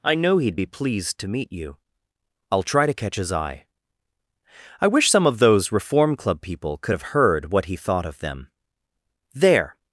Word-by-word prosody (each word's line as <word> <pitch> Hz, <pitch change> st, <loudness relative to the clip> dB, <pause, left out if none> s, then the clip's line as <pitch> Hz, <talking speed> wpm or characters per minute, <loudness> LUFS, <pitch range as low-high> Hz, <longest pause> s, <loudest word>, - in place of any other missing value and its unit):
"I 150 Hz, -, +2 dB
know 175 Hz, +4 st, +2 dB
he'd 120 Hz, -, -2 dB
be 95 Hz, -2 st, -4 dB
pleased 110 Hz, -, -5 dB
to 100 Hz, -, -8 dB
meet 125 Hz, +6 st, -6 dB
you. 80 Hz, -5 st, -12 dB, 0.7 s
I'll 95 Hz, -1 st, +1 dB
try 145 Hz, +9 st, +2 dB
to 145 Hz, -, 0 dB
catch 105 Hz, -7 st, -7 dB
his 95 Hz, -2 st, -5 dB
eye. 75 Hz, -5 st, -6 dB, 1.2 s
I 195 Hz, -, +4 dB
wish 295 Hz, +9 st, +4 dB
some 205 Hz, -8 st, +5 dB
of 125 Hz, -6 st, +1 dB
those 100 Hz, -4 st, +5 dB
Reform 145 Hz, +9 st, +1 dB
Club 95 Hz, -, -4 dB
people 85 Hz, -5 st, -9 dB
could -, -, -3 dB
have -, -, -6 dB
heard -, -, +2 dB
what -, -, +1 dB
he 90 Hz, 0 st, -7 dB
thought 90 Hz, -1 st, -3 dB
of 80 Hz, -1 st, -12 dB
them. 70 Hz, -4 st, -10 dB, 0.9 s
There! -, -, +3 dB
100 Hz, 185 wpm, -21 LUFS, 85-145 Hz, 1.2 s, some